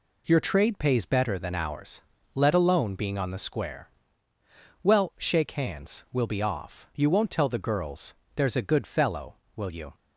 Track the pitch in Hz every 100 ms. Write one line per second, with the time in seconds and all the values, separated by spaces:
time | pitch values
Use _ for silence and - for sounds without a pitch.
0 | _ _ - 165 - 196 220 208 147 127
1 | - 127 123 95 90 87 80 76 95 -
2 | _ _ _ 135 143 175 180 180 107 95
3 | 104 98 92 92 - 120 85 67 - _
4 | _ _ _ _ _ - - _ 180 214
5 | 190 _ - 165 151 - 123 76 73 -
6 | - 123 113 101 104 80 - - - -
7 | 147 185 220 - 139 113 104 104 76 71
8 | - - _ - 139 123 101 151 104 -
9 | 131 80 67 - _ - 98 82 73 -
10 | _